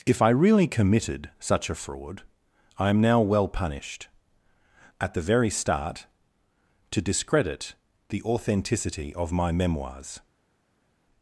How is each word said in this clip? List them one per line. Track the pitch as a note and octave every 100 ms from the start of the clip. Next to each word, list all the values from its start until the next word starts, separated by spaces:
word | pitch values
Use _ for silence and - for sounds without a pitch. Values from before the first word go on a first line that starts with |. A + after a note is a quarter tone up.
If | - B2
I | A2+
really | B2 F#3+ G#3+ F3
committed | - G2 A2 - C#2 D2 _
such | - F#2+ -
a |
fraud, | D#2+ - C#2 C#2+ G2 - _ _ _ _ -
I | G2
am | G#2
now | A2+ A#2
well | G2+ G#2 F#2+
punished, | - F2 C#2 - - - _ _ _ _ _ _ _ - _
at | G2
the | F#2
very | D#2+ A#2+ A2+
start, | - - D#2 D#2 - - _ _ _ _ _ _ _ _
to | -
discredit | G2 - - D#3 F#2 C2+ - - _ _ _
the | G2+
authenticity | G#2+ A#2+ - G2+ - A2 F2 - D2
of | F2 E2+
my | F2+ F2
memoirs. | E2+ F2+ D#2+ C2 C2 - - _ _ _ _ _ _ _ _ _ _